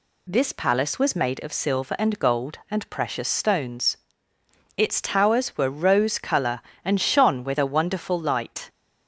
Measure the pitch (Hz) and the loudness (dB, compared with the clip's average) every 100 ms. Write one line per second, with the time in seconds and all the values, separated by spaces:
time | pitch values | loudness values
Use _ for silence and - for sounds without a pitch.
0 | _ _ - 196 277 - 151 123 147 - | _ _ -2 0 0 -2 0 0 0 0
1 | 277 175 127 131 151 - 151 131 135 - | 0 0 -2 -4 -8 -4 -2 -2 -2 -2
2 | 214 196 131 120 131 - _ 214 - - | 0 2 2 2 -4 -12 _ -6 -6 -6
3 | 123 - 120 - 220 180 127 120 123 - | -4 -4 -4 0 2 0 -2 -4 -4 -4
4 | _ _ _ _ _ _ _ - 214 - | _ _ _ _ _ _ _ -2 -2 -2
5 | - 196 208 233 254 - 135 143 180 196 | -2 2 2 2 -2 -2 -2 2 4 4
6 | 214 - - 151 123 120 - - 185 196 | 4 -2 0 0 0 -4 -10 -8 0 0
7 | - - 240 131 127 139 139 143 170 185 | 2 4 4 2 -2 0 2 2 0 -4
8 | - 175 156 123 117 - - _ _ _ | -2 -2 0 -2 -4 -12 -16 _ _ _